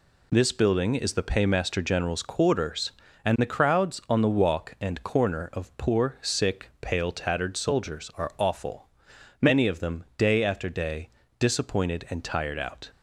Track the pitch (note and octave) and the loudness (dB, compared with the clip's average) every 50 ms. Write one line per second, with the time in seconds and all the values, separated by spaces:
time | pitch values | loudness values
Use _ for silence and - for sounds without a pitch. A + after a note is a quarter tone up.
0 | _ _ _ _ _ _ A2 A2+ B2+ - - - A2 G2+ F#2+ F2+ F2+ G#2 C3 - | _ _ _ _ _ _ 2 4 4 2 2 4 4 4 4 4 2 0 0 -2
1 | - G2 - - F2+ - - A2 G2+ G2 G2 F#2 F2+ - - G2 E2+ - F#2+ F2+ | -2 -2 -2 -4 -2 0 2 2 4 4 2 2 0 0 -4 -4 0 0 0 0
2 | F2 E2+ E2+ E2 - - - - E3 F3 E3 F2+ D#2 D2+ - - - - - - | 2 0 -2 -4 -6 -6 0 2 4 4 4 2 0 -4 -4 -8 -8 -10 -10 -16
3 | - - - _ _ G#2+ A2+ A2+ A#2+ - - - D3 C#3+ D#3+ F3+ F#3+ F3 - - | -20 -20 -20 _ _ 0 2 2 2 -2 2 2 4 4 4 2 0 -2 -6 -12
4 | - - A#2 A2+ A2 G#2+ G#2+ G#2 F#2+ F2 D#2+ D#2+ - - - _ G#2 F#2+ F2+ - | -2 0 2 2 4 2 4 4 4 4 2 0 -4 -12 -12 _ -6 -6 -6 -6
5 | - - - C#3 B2 G2+ E2 D#2+ E2+ E2+ - G2 F#2 - _ - - B2+ A#2 A2+ | -8 -2 0 2 2 2 0 -4 -6 -6 -8 -8 -8 -8 _ -4 -2 0 2 2
6 | B2 C3+ C3 - - - - - G#2+ F#2+ F#2 - - - _ _ - - F#2 F2 | 0 0 -4 -8 -6 -4 -2 0 0 0 0 -4 -14 -20 _ _ -4 -2 -2 0
7 | E2+ F2 - - - F2 F2 F2 F#2 F#2 F#2+ - - - C#3+ C3 - - D#2 D2+ | 0 -2 -6 -4 -4 -2 -2 -2 -2 -4 -4 -4 -2 0 0 -2 -2 -6 -10 -12
8 | - - - - E2 - - - G#2 F#2+ E2+ - - B1+ - - - _ _ _ | -14 -16 -8 -6 -6 -6 -2 -2 -2 -2 -2 -4 -8 -10 -10 -10 -18 _ _ _
9 | _ - - - - - _ _ - A#2+ C3 C#3 B2+ G#2 F2 D#2+ F2 E2 E2+ E2 | _ -20 -20 -20 -20 -20 _ _ 4 4 4 4 2 2 0 -2 -4 -4 -4 -6
10 | - _ _ - G#2+ G#2+ A2 A2+ A2 G2+ F#2+ - - F#2 E2 F2 E2 D#2+ D#2 D#2 | -10 _ _ 0 2 4 4 4 2 0 -2 -2 -6 -6 -4 -4 -4 -4 -4 -6
11 | E2 - _ _ _ _ _ _ A#2+ A#2+ - - B2+ - - G2+ F#2 F2 E2+ E2+ | -10 -14 _ _ _ _ _ _ 0 0 2 0 -4 -2 0 0 0 0 -2 -4
12 | - - - E2 - - - E2+ D#2 D2 D2 D2 C2+ B1 - - - - _ _ | -6 -8 -8 -8 -6 -4 -4 -4 -4 -4 -6 -6 -8 -8 -10 -14 -18 -20 _ _